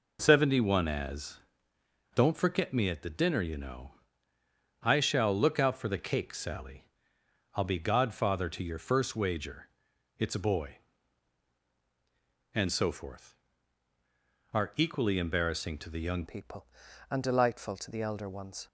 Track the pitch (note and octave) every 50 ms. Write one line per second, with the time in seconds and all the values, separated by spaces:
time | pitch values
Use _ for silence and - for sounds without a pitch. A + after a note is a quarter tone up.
0 | _ _ _ - - - D3+ C#3+ D3 C#3 C3+ B2+ A2+ G2 G2 F#2 E2+ D#2 D2+ C#2+
1 | C#2+ C#2 C#2+ C#2+ - - - - _ _ _ _ _ _ _ _ _ _ _ _
2 | _ _ _ - A#2+ D#3 D#3+ - - F3 - - E3+ - - B2 G#2 F#2 E2+ D#2
3 | - F2 D2+ - F3 F3+ D#3+ A2+ F2+ E2 D#2 C#2+ C2+ C2 B1+ B1 B1+ - - -
4 | _ _ _ _ _ _ _ _ _ _ _ _ _ _ _ _ - A2+ C3+ D3
5 | C3+ - - C3+ A2+ G#2 G2 G2 B2 D3+ - - C#3 C3 A#2 - - G#2 G2 F2
6 | - - - A#2+ F2+ - - - - - D#2 - - - - - - _ _ _
7 | _ _ _ _ _ _ _ _ _ _ - - G2 F#2 F#2+ E2+ D#2+ G#2 G#2 B2
8 | C3 A#2+ G2 - A#2 G2+ G2 F2+ F#2 E2 - - F#2 E2+ E2 D#2+ - - B2+ C3+
9 | B2+ - - A2 G2+ F#2 F2 D#2 C#2+ C#2 - - - _ _ _ _ _ _ _
10 | _ _ _ - A2+ - - G#2 F#2 G#2+ G2 E2+ D2 C#2+ - - _ _ _ _
11 | _ _ _ _ _ _ _ _ _ _ _ _ _ _ _ _ _ _ _ _
12 | _ _ _ _ _ _ _ _ _ _ _ A2+ G2 F2 - - G#2 E2+ E2 -
13 | - C2+ C2+ - - - _ _ _ _ _ _ _ _ _ _ _ _ _ _
14 | _ _ _ _ _ _ _ _ _ _ - A2 G2+ - - - D#3+ D#3+ - -
15 | A#2+ G#2 G2 F#2 F2 E2 F2 F2 E2+ E2 D#2+ - - F2 D#2 D2+ - D#2+ D#2 E2
16 | D#2+ F2 F2+ F2+ E2 - - G#2 - _ - G2 - _ _ - - - - -
17 | - _ C#3 C3+ B2+ C3 B2 B2+ B2 A#2+ A2+ - - - G2 - - - A2+ A2
18 | A2 G#2+ G#2+ G2+ G#2 G2 F#2+ G2 F#2+ G2 F#2+ - - -